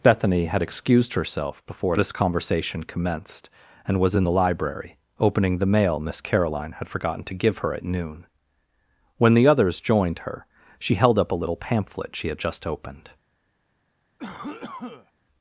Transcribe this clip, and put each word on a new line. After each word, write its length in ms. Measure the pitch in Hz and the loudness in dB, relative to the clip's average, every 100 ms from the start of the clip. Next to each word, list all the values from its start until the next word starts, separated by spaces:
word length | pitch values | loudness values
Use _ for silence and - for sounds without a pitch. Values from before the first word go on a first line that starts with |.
Bethany 440 | 127 110 104 90 82 | 6 4 2 0 0
had 160 | 92 | -2
excused 500 | 85 - - 120 123 | -2 -4 2 4 4
herself 520 | - 82 - 71 - - | -4 -4 -6 -6 -8 -18
before 280 | - 95 | -4 0
this 180 | 95 98 | 2 0
conversation 720 | - 92 85 - 85 - 85 | 0 0 0 0 -2 -2 -8
commenced, 680 | - - 87 80 - - - _ _ - - | -8 -4 -4 -4 -8 -12 -14 _ _ -12 -2
and 140 | 95 | 2
was 160 | 92 98 | 2 2
in 80 | |
the 80 | 87 | 2
library, 680 | 92 90 87 73 71 - _ _ _ | 2 2 0 -4 -6 -14 _ _ _
opening 380 | 107 107 95 90 | 2 4 0 2
the 100 | 95 | 2
mail 320 | 107 95 76 | 4 2 0
Miss 220 | 80 - | -4 -8
Caroline 520 | - 101 82 76 76 | -2 0 0 -4 -8
had 160 | - - | -12 -10
forgotten 360 | 101 85 80 | -6 -4 -6
to 100 | - | -10
give 240 | 92 113 95 | -2 -2 0
her 140 | 80 | -6
at 120 | 73 | -6
noon. 420 | 90 90 82 78 - _ _ _ _ _ _ _ _ _ | -4 -4 -6 -12 -20 _ _ _ _ _ _ _ _ _
When 160 | 117 | 6
the 140 | 117 135 | 8 6
others 340 | 143 95 82 | 6 2 0
joined 380 | - 110 87 - | 2 2 2 -4
her, 260 | - - - _ _ _ | -10 -12 -16 _ _ _
she 160 | - | -2
held 240 | 92 123 104 | 2 4 4
up 120 | 87 | 0
a 60 | 87 | -2
little 200 | 82 85 | -4 -6
pamphlet 580 | - 113 95 - - | -2 -4 -2 -8 -10
she 140 | - 82 | -8 -8
had 100 | 76 | -6
just 280 | 82 - - | -6 -6 -8
opened. 440 | 73 69 69 - _ _ _ _ _ _ _ _ _ _ _ 233 - - 294 - 1047 240 143 _ _ _ _ | -8 -10 -16 -20 _ _ _ _ _ _ _ _ _ _ _ -16 -12 -12 -12 -14 -14 -14 -16 _ _ _ _